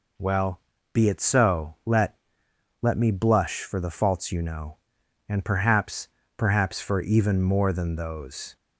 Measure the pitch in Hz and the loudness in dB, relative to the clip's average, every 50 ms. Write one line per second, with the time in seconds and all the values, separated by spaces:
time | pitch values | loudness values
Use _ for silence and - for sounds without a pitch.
0 | _ _ _ _ 95 95 98 95 95 95 92 _ _ _ _ _ _ _ _ 117 | _ _ _ _ -2 0 0 0 0 -2 -4 _ _ _ _ _ _ _ _ 2
1 | 113 104 95 - - - - 131 117 101 90 82 78 78 - _ _ 113 113 113 | 2 2 2 0 -2 2 4 4 4 4 4 0 -4 -8 -12 _ _ 0 2 2
2 | 104 - _ _ _ _ _ _ _ _ _ _ _ _ _ _ - 120 - - | 2 0 _ _ _ _ _ _ _ _ _ _ _ _ _ _ -2 -2 0 2
3 | 117 113 101 92 110 113 110 101 85 - - - - - - 95 87 87 - - | 2 0 2 2 2 4 4 4 2 -2 -6 -10 -10 -6 -6 -4 -4 -4 -2 0
4 | 107 101 95 87 - - 92 85 85 82 80 78 78 78 80 _ _ _ _ _ | 0 0 0 0 -4 -6 -4 -4 -4 -4 -6 -8 -10 -12 -14 _ _ _ _ _
5 | _ _ _ _ _ - 104 98 - - 101 92 98 117 110 104 - - - - | _ _ _ _ _ -4 -4 -4 -2 -2 -2 0 2 2 2 2 0 -2 -12 -12
6 | - _ _ _ _ _ _ - 117 101 101 104 98 92 - - - - 101 95 | -14 _ _ _ _ _ _ -2 0 2 2 2 2 0 -4 -10 -4 -2 -2 -2
7 | 85 85 110 110 98 104 98 95 92 92 98 101 98 95 90 90 87 85 82 80 | 0 2 2 2 2 2 2 2 2 2 2 2 2 0 0 0 -2 -2 -4 -4
8 | 82 82 80 78 71 65 - - - - - _ _ _ _ | -6 -6 -8 -10 -10 -12 -14 -16 -16 -16 -18 _ _ _ _